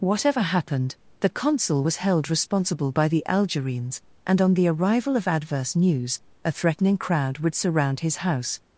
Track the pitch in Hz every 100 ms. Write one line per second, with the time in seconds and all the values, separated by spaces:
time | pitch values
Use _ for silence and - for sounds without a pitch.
0 | 185 208 285 277 170 180 - 135 127 -
1 | - - 196 - 285 302 - 143 147 -
2 | 196 175 143 160 - 196 180 151 139 135
3 | 156 160 - 190 202 151 131 123 123 -
4 | - - - 185 185 185 175 160 190 233
5 | 277 262 180 160 151 139 127 170 185 139
6 | 123 - - - 165 - 170 156 190 196
7 | - 160 135 135 160 - 185 160 139 135
8 | 165 - 180 135 123 - _